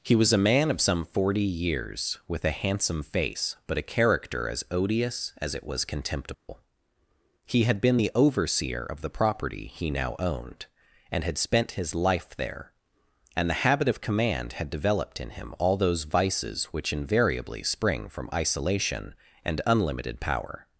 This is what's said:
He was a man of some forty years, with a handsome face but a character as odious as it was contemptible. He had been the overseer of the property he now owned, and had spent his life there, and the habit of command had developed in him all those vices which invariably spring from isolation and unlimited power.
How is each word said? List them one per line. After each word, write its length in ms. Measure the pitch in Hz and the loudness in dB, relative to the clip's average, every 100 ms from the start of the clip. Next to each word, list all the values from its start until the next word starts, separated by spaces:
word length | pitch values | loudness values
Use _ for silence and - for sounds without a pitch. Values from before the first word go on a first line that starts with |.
He 120 | - | 4
was 180 | 117 107 | 6 6
a 40 | 107 | 6
man 340 | 101 127 156 | 6 4 4
of 100 | 95 | 2
some 240 | - 87 | 2 2
forty 380 | 82 - 98 104 | 0 0 2 2
years, 720 | 101 85 85 69 53 50 - - - | 0 0 0 0 -4 -6 -8 -8 -6
with 160 | 82 | 0
a 80 | 80 | 0
handsome 520 | 76 98 98 - 80 | 0 -2 0 0 -2
face 520 | 73 92 67 - - - - | -2 -2 -2 -4 -6 -8 -4
but 100 | 76 | -4
a 160 | - | -2
character 560 | - 117 85 - 62 57 | 2 2 2 -2 -4 -4
as 140 | 60 - | -6 -4
odious 640 | 90 98 110 120 - - - | 0 0 0 -2 -4 -10 -6
as 140 | 76 | -6
it 100 | 78 | -6
was 220 | - 67 | -6 -6
contemptible. 760 | - 76 - 73 - - - - _ _ _ _ _ _ _ _ | -4 -4 -4 -6 -6 -12 -12 -16 _ _ _ _ _ _ _ _
He 180 | - 120 | 0 4
had 160 | 113 104 | 4 4
been 180 | 123 | 4
the 160 | 123 104 | 4 4
overseer 720 | - 147 123 78 - 67 60 58 | 4 4 4 0 -2 -2 -4 -6
of 120 | 73 | -6
the 80 | 80 | -6
property 640 | - 110 - 62 50 53 | 0 0 0 -6 -6 -10
he 160 | - 82 | -4 -2
now 260 | 69 64 - | 0 -2 0
owned, 480 | 90 65 62 - - _ _ _ _ | -2 -2 -6 -14 -18 _ _ _ _
and 120 | 85 | -2
had 160 | 80 78 | -2 -2
spent 320 | - 113 117 | 2 2 0
his 240 | - 82 | -4 -4
life 400 | 82 90 90 - | 0 2 2 -2
there, 380 | - 65 - - _ _ _ _ _ _ | -8 -6 -6 -14 _ _ _ _ _ _
and 140 | - 85 | -2 0
the 140 | 78 | 2
habit 260 | 127 143 131 | 2 2 2
of 140 | - | 0
command 520 | - 104 117 69 60 | 0 0 2 -2 -6
had 160 | - 76 | -6 -6
developed 480 | 76 98 104 65 - | -2 0 0 -2 -8
in 120 | 58 | -10
him 260 | - 55 - | -10 -12 -2
all 200 | 90 95 | 0 4
those 260 | 92 85 | 2 2
vices 640 | 76 87 95 - 55 - - | 0 2 2 -2 -6 -8 -6
which 260 | 78 - | -4 -4
invariably 720 | 78 71 110 110 62 55 55 | -4 0 2 4 0 -6 -6
spring 460 | - - 110 65 52 | -6 0 0 0 -6
from 200 | - 64 | -8 -4
isolation 800 | 85 80 80 76 98 - 60 50 - _ _ - | -2 0 0 0 0 0 -4 -8 -16 _ _ -2
and 160 | 80 - | 0 2
unlimited 540 | 117 82 64 60 58 | 4 2 0 -6 -6
power. 460 | - 62 - - - | -2 -4 -4 -14 -16